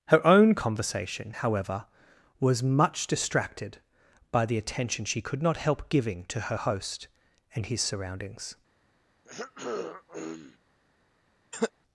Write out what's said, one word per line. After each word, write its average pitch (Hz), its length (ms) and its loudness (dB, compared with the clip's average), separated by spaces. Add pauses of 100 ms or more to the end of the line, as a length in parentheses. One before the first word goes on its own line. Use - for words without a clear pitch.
Her - 200 6
own 208 280 10
conversation, 107 760 -4
however, 104 540 -2 (540)
was 127 220 4
much 135 440 2
distracted - 720 -4 (540)
by 117 140 2
the 113 120 0
attention 113 460 -4
she 110 180 -4
could 139 200 -6
not 165 160 0
help - 320 -2
giving 107 360 0
to - 160 -6
her 110 140 -4
host - 540 -4 (480)
and 104 100 -4
his 117 160 -4
surroundings. 98 760 -8 (3250)